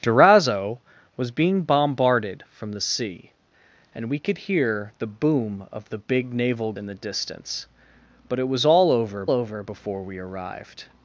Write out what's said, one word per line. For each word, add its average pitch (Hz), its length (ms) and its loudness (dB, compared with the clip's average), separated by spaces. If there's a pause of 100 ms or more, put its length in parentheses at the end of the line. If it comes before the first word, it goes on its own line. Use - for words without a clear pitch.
Durazzo 123 760 6 (360)
was 127 140 -4
being 180 320 2
bombarded 127 880 0
from 104 220 -10
the 104 80 -8
sea, - 520 -6 (600)
and 117 160 -8
we 143 80 -2
could 190 220 -4
hear 113 580 -2
the - 80 -6
boom 107 680 0
of 104 180 -12
the 107 100 -8
big 127 340 -2
naval 120 440 -2
in 104 100 -10
the 101 100 -10
distance, - 680 -10 (640)
but 123 80 -2
it 131 100 -2
was 131 160 -2
all 170 260 6
over 101 400 0
over 107 340 -2
before 98 400 -8
we 92 160 -10
arrived. 92 680 -12 (180)